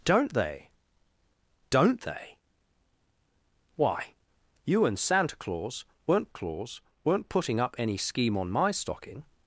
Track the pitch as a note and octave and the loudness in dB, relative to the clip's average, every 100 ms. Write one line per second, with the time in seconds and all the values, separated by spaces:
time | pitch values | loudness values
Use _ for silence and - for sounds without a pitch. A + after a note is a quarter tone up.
0 | - G3+ C#4 B2+ D#2 C#2+ - _ _ _ | 4 2 2 0 -2 -6 -16 _ _ _
1 | _ _ _ _ _ _ _ C3 F#3 B3+ | _ _ _ _ _ _ _ 4 4 2
2 | - D2 - - _ _ _ _ _ _ | -6 -10 -14 -20 _ _ _ _ _ _
3 | _ _ _ _ _ _ _ - D#3 - | _ _ _ _ _ _ _ 0 0 0
4 | - _ _ _ _ _ - G3+ D#3+ G2 | -8 _ _ _ _ _ 0 4 4 2
5 | - F#3+ E3+ - - E2+ G#2 - - _ | 2 2 2 -4 -6 -6 -6 -10 -16 _
6 | - G3 A3+ - F2+ D#2 A#2+ - _ _ | 0 0 0 -8 -6 -6 -8 -12 _ _
7 | D3 F#3+ - F#3+ D#3+ A2+ B2+ - A2+ G2 | 0 0 0 -2 0 0 0 -2 -4 -2
8 | - - A#2 G2+ F2+ A2 F#3+ - - - | -4 0 0 0 0 0 0 -2 -6 -8
9 | - - - _ | -10 -16 -18 _